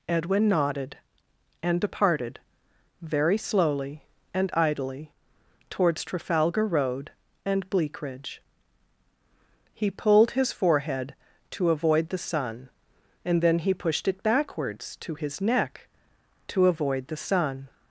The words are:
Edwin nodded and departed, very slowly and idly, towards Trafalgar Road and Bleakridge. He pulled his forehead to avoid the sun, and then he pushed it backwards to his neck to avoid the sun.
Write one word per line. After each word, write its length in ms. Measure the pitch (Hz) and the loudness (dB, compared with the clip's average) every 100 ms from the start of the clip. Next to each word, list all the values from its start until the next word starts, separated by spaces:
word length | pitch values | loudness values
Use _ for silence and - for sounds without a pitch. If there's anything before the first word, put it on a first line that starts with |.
| - | -2
Edwin 420 | 170 165 196 220 | -2 0 2 4
nodded 480 | 175 143 143 135 - _ _ _ _ _ _ | 2 0 -2 -8 -10 _ _ _ _ _ _
and 160 | 175 175 | -2 0
departed, 600 | 185 - 190 156 123 131 _ _ _ _ _ _ | -2 2 2 2 -4 -10 _ _ _ _ _ _
very 360 | 160 147 151 214 | -4 0 2 0
slowly 640 | - 208 165 143 139 151 _ _ _ | 0 2 2 0 -4 -10 _ _ _
and 180 | 185 190 | -2 0
idly, 580 | - 156 147 135 131 156 _ _ _ _ _ _ | 2 0 0 -4 -6 -12 _ _ _ _ _ _
towards 340 | - 180 165 | 0 2 2
Trafalgar 640 | - 175 - 165 160 202 | -6 -8 -2 0 2 0
Road 460 | 214 165 131 127 139 _ _ _ | 0 0 0 -4 -8 _ _ _
and 240 | 196 196 190 | -2 -2 0
Bleakridge. 720 | 190 151 - 143 131 139 - _ _ _ _ _ _ _ _ _ _ _ _ _ | 0 0 -4 -10 -10 -14 -16 _ _ _ _ _ _ _ _ _ _ _ _ _
He 180 | _ 202 | _ -4
pulled 400 | - 214 208 233 | 0 6 6 6
his 200 | 262 262 | 2 -2
forehead 640 | - 185 147 139 135 135 - _ _ _ | 0 2 2 0 -4 -6 -10 _ _ _
to 180 | - 175 | -2 0
avoid 400 | 151 165 156 165 | 2 2 2 0
the 80 | 180 | -6
sun, 520 | - 156 127 113 131 _ _ _ _ _ | -4 -4 -4 -8 -14 _ _ _ _ _
and 180 | 180 170 | 0 2
then 180 | 165 165 | 4 2
he 140 | 170 | 0
pushed 340 | 185 170 151 - | -2 -2 -2 -2
it 160 | 190 | -2
backwards 720 | 220 247 294 - 131 104 - - | 0 0 -2 -4 -6 -6 -14 -12
to 180 | - | -10
his 260 | 151 147 - | -6 -6 -4
neck 460 | 202 240 135 - _ _ _ _ _ _ - | -2 0 -2 -8 _ _ _ _ _ _ -6
to 200 | 196 185 | 2 2
avoid 400 | 165 143 135 127 | 2 -2 -2 -4
the 100 | 151 | -10
sun. 520 | - 190 151 135 135 _ _ | -2 0 0 -4 -12 _ _